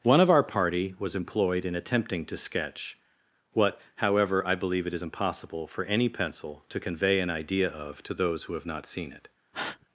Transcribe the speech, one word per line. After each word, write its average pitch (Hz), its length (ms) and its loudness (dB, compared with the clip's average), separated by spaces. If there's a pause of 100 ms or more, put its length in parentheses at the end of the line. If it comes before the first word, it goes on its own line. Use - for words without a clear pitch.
One 131 160 8
of 180 120 8
our 151 100 8
party 92 560 0
was 98 180 -4
employed 92 480 0
in 87 120 -2
attempting 90 500 -2
to 92 120 -8
sketch, - 600 -6 (560)
what, 101 260 2 (180)
however, 98 480 2
I 90 80 2
believe 90 320 0
it 85 80 -4
is 85 100 -4
impossible 82 640 -4
for - 200 -6
any 113 220 0
pencil 78 600 -6
to - 100 -6
convey 95 440 2
an 90 80 -2
idea 87 400 0
of 76 340 -10
to - 100 -6
those 85 300 0
who 87 120 -6
have 80 100 -8
not 78 200 -6
seen 78 280 -8
it. - 160 -20 (640)